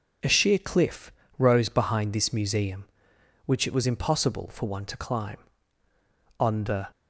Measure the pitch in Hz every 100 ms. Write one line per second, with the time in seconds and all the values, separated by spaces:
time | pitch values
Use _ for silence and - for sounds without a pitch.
0 | _ _ 139 - 196 196 - 185 156 -
1 | - - _ - 127 120 110 - 104 110
2 | 104 107 - 113 101 104 101 95 98 _
3 | _ _ _ _ - 131 - 131 123 117
4 | - 156 127 98 - - 110 98 98 -
5 | - 117 104 - _ _ _ _ _ _
6 | _ _ _ _ 120 110 107 101 95 _